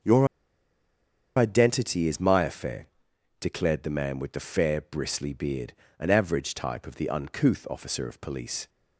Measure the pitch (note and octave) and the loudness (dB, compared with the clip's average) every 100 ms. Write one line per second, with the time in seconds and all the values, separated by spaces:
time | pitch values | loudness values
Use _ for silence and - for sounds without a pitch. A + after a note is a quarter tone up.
0 | G#2 B2 C3+ _ _ _ _ _ _ _ | 6 6 6 _ _ _ _ _ _ _
1 | _ _ _ - A2+ G2+ A#2+ A#2 A#2 F2+ | _ _ _ 2 4 6 4 4 -2 0
2 | D#2+ D2 F#2 F#2+ D2+ - - A1 - _ | 0 2 4 4 2 -4 -8 -8 -14 _
3 | _ _ _ _ - - F2 D2 D#2+ D2 | _ _ _ _ -6 0 0 0 -2 -2
4 | C#2 C2+ C#2 C#2 - - D#2+ D2+ - D2+ | -4 -4 -6 -8 -4 0 2 0 -4 -6
5 | C2 - C#2+ C2+ D2 C2+ B1 _ _ _ | -4 -4 -6 -4 -4 -4 -8 _ _ _
6 | E2+ G#2 F2+ E2 - - C2+ A#1+ - - | 2 2 2 -4 -4 -6 -6 -6 -12 -6
7 | D#2 D2 C#2+ - C#3+ F#2 - - C2 - | -4 -4 -6 2 2 2 -6 -10 -8 -6
8 | B1 - - C2+ A#1+ - - _ _ | -6 -8 -8 -8 -8 -10 -12 _ _